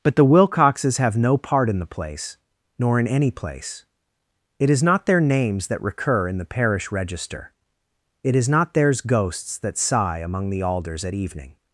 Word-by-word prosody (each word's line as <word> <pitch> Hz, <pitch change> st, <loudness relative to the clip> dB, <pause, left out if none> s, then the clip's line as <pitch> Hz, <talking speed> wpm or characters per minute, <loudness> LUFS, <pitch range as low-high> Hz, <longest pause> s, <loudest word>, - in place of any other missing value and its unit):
But 150 Hz, -, +2 dB
the 150 Hz, -, +7 dB
Wilcoxes 140 Hz, -5 st, +5 dB
have 120 Hz, -5 st, 0 dB
no 120 Hz, +4 st, +3 dB
part 130 Hz, -2 st, 0 dB
in 100 Hz, -4 st, -2 dB
the 90 Hz, -, -6 dB
place, 75 Hz, -2 st, -10 dB, 0.4 s
nor 120 Hz, -1 st, +2 dB
in 120 Hz, -, +1 dB
any 135 Hz, +1 st, +1 dB
place. 75 Hz, -, -10 dB, 0.7 s
It 140 Hz, -, +2 dB
is 145 Hz, -3 st, +3 dB
not 180 Hz, +3 st, +3 dB
their 180 Hz, -3 st, +4 dB
names 125 Hz, -, 0 dB
that -, -, -5 dB
recur 105 Hz, 0 st, -1 dB
in 95 Hz, +1 st, -6 dB
the 90 Hz, -, -7 dB
parish 110 Hz, -1 st, -2 dB
register. 95 Hz, -3 st, -8 dB, 0.7 s
It 130 Hz, -1 st, 0 dB
is 130 Hz, 0 st, +2 dB
not 155 Hz, +3 st, +2 dB
theirs 145 Hz, -5 st, +3 dB
ghosts 110 Hz, -8 st, -2 dB
that -, -, -7 dB
sigh 80 Hz, -, 0 dB
among 95 Hz, +4 st, -6 dB
the 95 Hz, -1 st, -4 dB
alders 90 Hz, -2 st, -5 dB
at 90 Hz, +1 st, -6 dB
evening. 90 Hz, -9 st, -9 dB
120 Hz, 185 wpm, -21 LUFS, 95-140 Hz, 0.7 s, the